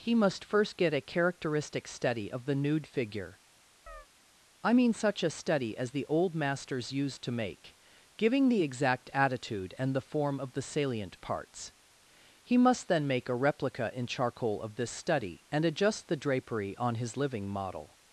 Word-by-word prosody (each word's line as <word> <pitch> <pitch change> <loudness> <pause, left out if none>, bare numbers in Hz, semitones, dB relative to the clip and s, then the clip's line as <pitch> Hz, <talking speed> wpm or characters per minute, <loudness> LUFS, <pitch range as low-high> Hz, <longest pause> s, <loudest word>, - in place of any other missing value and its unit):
He 235 +1 +2
must 200 -5 +4
first 210 0 +2
get 170 -5 +3
a 135 - -2
characteristic 165 -6 0
study 115 -5 -2
of 125 -1 -8
the 145 - 0
nude 145 +1 0
figure. 105 -6 -5 1.2
I 220 - +4
mean 245 -2 +7
such 210 -2 0
a 165 - +2
study 140 - -1
as 125 -1 -4
the 140 -2 -3
old 165 +4 +2
masters 140 -5 -2
used 140 -1 -3
to 130 - -4
make, 115 -5 -6 0.4
giving 260 +5 +5
the 220 -8 +5
exact 130 -2 0
attitude 120 -9 0
and 135 +1 -1
the 135 - +1
form 145 -2 -2
of 135 -2 -8
the 135 - -3
salient 120 - -3
parts. - - -7 0.7
He 245 - +3
must 250 -3 +6
then 165 -6 +3
make 130 -2 0
a 125 - +1
replica 140 +1 0
in 125 -2 -5
charcoal 120 -5 -1
of 110 -1 -8
this 120 0 -3
study 90 -6 -2
and 150 +2 +2
adjust 200 +7 +2
the 175 - +1
drapery 125 -8 -2
on 120 -1 0
his 120 -1 -5
living 125 -8 -2
model. 100 -2 -7
135 Hz, 175 wpm, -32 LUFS, 120-165 Hz, 1.2 s, mean